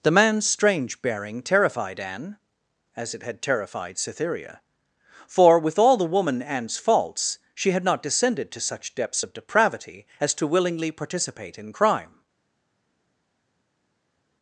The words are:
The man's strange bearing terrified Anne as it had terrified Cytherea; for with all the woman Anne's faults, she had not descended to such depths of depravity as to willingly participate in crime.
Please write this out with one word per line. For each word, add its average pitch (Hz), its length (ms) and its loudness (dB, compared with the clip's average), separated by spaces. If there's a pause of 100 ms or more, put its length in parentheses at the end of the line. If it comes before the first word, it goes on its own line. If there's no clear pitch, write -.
The 160 80 4
man's 214 360 4
strange 180 560 0
bearing 110 400 -6
terrified 127 560 0
Anne 107 380 -10 (580)
as 117 180 -8
it 107 80 -12
had 107 200 -10
terrified 98 580 -4
Cytherea; 147 640 -8 (640)
for 170 320 8
with 156 180 0
all 247 180 8
the 190 100 0
woman 160 360 0
Anne's 127 360 -6
faults, - 600 0 (160)
she - 180 0
had 180 120 0
not 175 180 0
descended 151 500 -2
to - 80 -14
such - 360 -8
depths - 280 -4
of 107 120 -10
depravity 117 760 -2 (140)
as 147 140 0
to 160 120 -2
willingly 165 440 0
participate 147 680 -8
in 107 160 -14
crime. 151 520 -2 (2250)